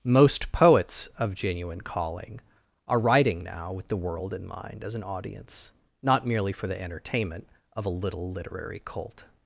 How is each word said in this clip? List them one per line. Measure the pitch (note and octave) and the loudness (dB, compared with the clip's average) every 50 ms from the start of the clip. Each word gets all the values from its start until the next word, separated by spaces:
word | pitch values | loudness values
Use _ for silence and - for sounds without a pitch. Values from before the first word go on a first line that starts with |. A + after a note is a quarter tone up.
| _ | _
Most | B2 B2 C3 C#3+ C3+ - - - - | 6 8 10 10 8 8 2 -2 -2
poets | - - E3 F3 D3+ G#2 F2 - - - - - - - | 2 6 8 8 8 8 4 0 -4 -6 -6 -8 -6 -4
of | A#2 G#2+ F#2+ | -4 -4 -4
genuine | - - G2 F2 E2+ F2 F2 E2+ F2 | -4 -2 -2 -2 -2 -6 -8 -8 -10
calling | - - - - E2+ E2 E2 F2 - - G#2+ - _ _ _ _ _ _ _ _ _ | -10 -6 -4 -4 -4 -4 -6 -8 -10 -12 -14 -16 _ _ _ _ _ _ _ _ _
are | - B2 A#2+ | 0 0 2
writing | A2 A#2 B2 C#3 C#3 A#2+ E2+ E2+ F2 | 4 6 6 6 6 4 0 -2 -8
now | F2+ F2+ E2+ E2+ F2+ | -10 -10 -10 -8 -8
with | F#2+ F#2+ - - | -8 -10 -6 -4
the | A2 | -4
world | F#2+ F2 F2+ E2+ E2+ F#2 G2 G2+ | -2 -2 -4 -4 -4 -6 -6 -8
in | F#2 F#2 | -8 -8
mind | F2+ F2+ F#2 - - G#2+ G#2 G#2+ | -10 -10 -12 -12 -12 -12 -10 -10
as | G#2 A2 | -8 -8
an | A2 F#2+ | -8 -8
audience, | F#2+ G2 F#2 - G#2 G2 - - - - - - - _ _ _ _ _ _ | -6 -8 -8 -8 -10 -12 -12 -12 -10 -8 -8 -8 -10 _ _ _ _ _ _
not | - C3+ B2+ B2+ - | 2 2 2 2 2
merely | A#2+ A#2 A2 G2 G2 | -2 -2 0 0 -2
for | G2+ - - | -4 -4 -6
the | F#2+ F#2 F#2+ | -6 -6 -6
entertainment | F#2 F2 E2+ D#2+ _ - - A#2+ G#2+ F2 D#2+ F2+ - _ _ _ _ _ _ | -8 -10 -10 -12 _ -4 -2 -2 -2 -2 -6 -10 -14 _ _ _ _ _ _
of | A2 G#2 | -6 -4
a | G2 F2 F2+ | -4 -4 -2
little | G2 F#2+ - E2+ F2 F#2 | -4 -4 -4 -4 -6 -6
literary | F#2 F#2 E2 - F2+ F2+ E2 - - - - | -6 -8 -8 -8 -10 -10 -8 -10 -10 -12 -12
cult. | - - - - - - - - _ _ _ _ | -10 -10 -10 -10 -10 -14 -16 -20 _ _ _ _